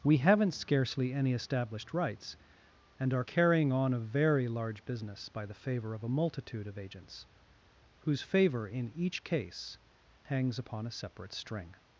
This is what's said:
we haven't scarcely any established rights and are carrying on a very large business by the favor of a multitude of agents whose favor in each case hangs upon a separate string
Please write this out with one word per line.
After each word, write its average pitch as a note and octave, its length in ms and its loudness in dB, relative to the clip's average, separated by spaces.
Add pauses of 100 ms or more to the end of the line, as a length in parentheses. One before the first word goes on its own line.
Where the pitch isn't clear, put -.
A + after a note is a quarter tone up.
we D3 140 8
haven't G3 340 6
scarcely C3 600 0
any C3+ 200 2
established A#2 600 -4
rights D#3 420 -4 (640)
and C3 140 0
are B2+ 100 0
carrying E3 520 4
on C3 200 2
a A#2+ 60 0
very C3+ 500 2
large A2+ 360 -4
business G#2+ 440 -8
by G#2+ 160 -8
the G2+ 100 -10
favor A2+ 400 -4
of G#2 80 -8
a A#2 60 -4
multitude C3 580 -2
of G2+ 120 -10
agents F#2+ 480 -14 (720)
whose D3 220 -2
favor C#3 460 2
in A#2 260 -4
each F3 300 -4
case - 540 -4 (460)
hangs C3 340 0
upon A2+ 280 -6
a A#2+ 60 -8
separate - 420 -12
string F2 420 -10 (240)